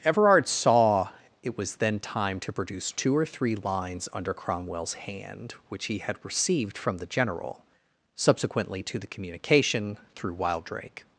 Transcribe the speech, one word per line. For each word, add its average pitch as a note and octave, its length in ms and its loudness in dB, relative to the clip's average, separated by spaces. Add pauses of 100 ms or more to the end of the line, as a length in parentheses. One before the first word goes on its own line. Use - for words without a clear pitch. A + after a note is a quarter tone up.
Everard F#3+ 440 6
saw A2 640 6 (340)
it A#2+ 160 -6
was F#2+ 160 -4
then G#2+ 240 0
time G2 400 -2
to - 140 -6
produce F#2 360 -6
two - 240 0
or D#3 120 2
three A#2 280 -2
lines F#2+ 600 -4
under F#2+ 180 -4
Cromwell's F2 640 -4
hand, G2 600 -12 (140)
which - 180 -8
he G#2+ 120 -4
had - 260 -4
received B2+ 540 -2
from G2 200 -2
the - 80 -8
General, - 600 -4 (500)
subsequently - 680 2
to - 160 -6
the - 80 -6
communication G#2 920 0 (180)
through F2+ 200 -6
Wildrake. - 680 -4 (160)